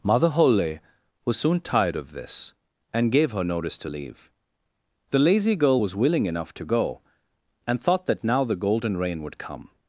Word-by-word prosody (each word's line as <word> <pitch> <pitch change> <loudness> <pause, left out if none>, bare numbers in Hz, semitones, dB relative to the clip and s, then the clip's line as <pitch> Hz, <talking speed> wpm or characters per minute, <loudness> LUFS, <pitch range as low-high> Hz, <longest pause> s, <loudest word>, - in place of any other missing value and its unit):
Mother 120 +11 +4
Holle 105 - +3 0.5
was 120 -1 +1
soon 160 +8 +3
tired - - +1
of - - -8
this, - - -7 0.4
and 115 0 +1
gave 145 -1 +4
her 95 -3 -3
notice 85 -1 -3
to 80 - -7
leave. 75 -2 -10 0.8
The 135 - +3
lazy 205 +9 +4
girl 135 - +4
was 100 -4 -2
willing 140 +11 +2
enough 80 -1 -5
to - - -10
go, - - -1 0.7
and 120 0 -1
thought 185 +1 +1
that - - -1
now 125 +4 +2
the 110 - -2
golden 105 +1 -1
rain 90 -3 -3
would 75 - -11
come. - - -12
115 Hz, 180 wpm, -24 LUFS, 90-150 Hz, 0.8 s, Mother